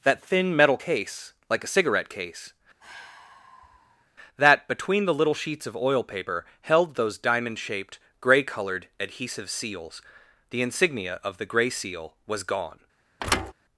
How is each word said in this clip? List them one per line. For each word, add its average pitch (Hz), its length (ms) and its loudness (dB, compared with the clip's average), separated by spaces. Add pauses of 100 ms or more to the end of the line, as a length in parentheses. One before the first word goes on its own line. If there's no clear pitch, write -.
That 135 200 2
thin 185 320 0
metal 147 240 6
case, - 580 -6 (160)
like 113 140 -2
a - 100 -10
cigarette 120 340 2
case, - 460 -12 (1800)
that, 143 320 6
between 196 380 0
the 165 80 2
little 151 200 2
sheets 151 320 -8
of 110 80 -10
oil 123 300 0
paper, 92 420 -6 (140)
held 160 340 4
those 110 240 0
diamond 120 400 -2
shaped, - 400 -8 (220)
gray 131 240 6
coloured, 95 420 -4 (140)
adhesive 101 500 -8
seals, 87 500 -8 (500)
the 104 120 -2
insignia 120 640 -2
of 98 140 -6
the 104 80 -8
Gray 117 240 2
Seal 87 440 -10 (120)
was 104 180 -4
gone! 90 380 -4 (960)